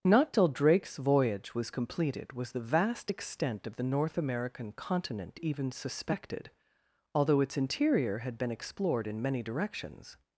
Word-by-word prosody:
Not 225 +11 +7
till 195 -6 +7
Drake's 155 +6 +4
voyage 135 -7 +2
was 120 -1 -3
completed 135 +5 -3
was 125 -1 -6
the 125 - -2
vast 170 - +1
extent 120 - -4
of 110 - -8
the 125 - -5
North 145 +6 0
American 125 -6 -3
continent 115 - -4
even 140 -5 -2
suspected, - - -5 0.6
although 145 -1 +5
its 140 +1 0
interior 140 - +2
had 120 -1 -7
been 125 -2 -1
explored 115 - -2
in 110 +1 -5
many 135 -1 -1
directions. 145 - -6
135 Hz, 150 wpm, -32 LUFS, 120-160 Hz, 0.6 s, Not